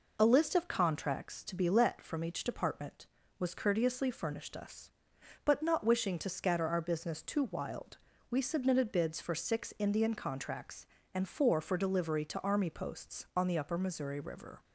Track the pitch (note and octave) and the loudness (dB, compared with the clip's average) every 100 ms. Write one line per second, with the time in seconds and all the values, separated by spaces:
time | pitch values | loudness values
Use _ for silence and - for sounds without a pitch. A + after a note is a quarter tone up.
0 | _ - A3 C4 D#4+ F4+ - - E3+ D3+ | _ 4 8 8 6 0 0 0 2 2
1 | D3+ C3+ - - - F3 F3 G3+ A#3+ - | -2 -4 -6 -12 -10 0 4 6 4 2
2 | - D#3+ E3 - - - E3 - D3 _ | -6 -4 -4 -4 -6 -2 -4 -2 -10 _
3 | - _ _ _ F3+ - G#3+ G3+ B3 B3 | -20 _ _ _ -6 0 0 2 0 0
4 | C4 - D#3 D3+ - - - - - _ | -4 -2 -6 -6 -10 -12 -14 -18 -20 _
5 | _ _ - - - D4 D#4+ E4 G#3+ A#3 | _ _ -20 -2 2 2 2 2 4 2
6 | G3+ F3 F#3+ - F#3 F3 D#3+ E3+ E3 E3 | 2 -2 -4 -2 0 2 2 0 0 -2
7 | E3+ D#3 - D4 C4 D3+ C#3 B2 - - | -2 -8 -4 -2 0 -2 -4 -8 -10 -18
8 | _ _ _ B3 C4 D#4 B3+ B3+ A3 F3+ | _ _ _ -2 0 0 2 2 2 2
9 | D#3+ - - D#3+ - - - - G3+ G#3+ | 0 -2 -4 -4 -2 -2 -4 -2 0 2
10 | A3 A3 D#3 C3+ - C3+ - - - _ | 0 0 -4 -6 -6 -8 -8 -18 -20 _
11 | _ F#3 F#3+ - C#4 D#3+ - F3+ F#3+ F#3+ | _ -4 -4 2 4 4 2 0 2 0
12 | D#3+ D#3 D3+ - G3+ G#3 F3+ - C#2+ - | 0 -2 -2 -4 0 0 0 -2 -6 -6
13 | - - - - F#3 E3+ C#3 F3 F#3+ - | -12 -14 -4 -2 0 0 -2 -2 -2 -4
14 | C#3+ C#3+ - - - - _ | -6 -6 -8 -10 -14 -16 _